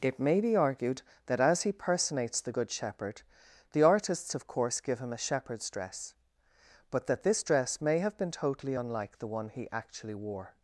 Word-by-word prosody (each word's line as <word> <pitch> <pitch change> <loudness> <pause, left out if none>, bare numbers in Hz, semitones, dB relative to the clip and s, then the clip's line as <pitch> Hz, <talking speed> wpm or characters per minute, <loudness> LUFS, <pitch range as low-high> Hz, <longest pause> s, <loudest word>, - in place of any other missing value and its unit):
It 130 -1 0
may 155 +9 +4
be 230 0 +3
argued 135 -6 +2 0.2
that 125 0 0
as 165 +7 +6
he 205 - +1
personates 175 - +1
the 125 - -6
Good 120 0 -2
Shepherd, - - -5 0.5
the 150 - +6
artists 180 0 +5
of 150 - -7
course 120 -2 0
give 125 -3 -2
him 125 -2 -6
a - - -8
shepherd's 130 -4 -3
dress, 95 +1 -8 0.7
but - - -2
that - - 0
this 210 +3 +4
dress 130 0 +2
may 155 +2 +3
have 210 +3 -1
been 190 -4 -2
totally 140 -4 -2
unlike 115 -5 -4
the 115 - -8
one 110 0 -5
he 120 0 -9
actually 115 -1 -8
wore. 100 -2 -9
130 Hz, 190 wpm, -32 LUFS, 120-165 Hz, 0.7 s, as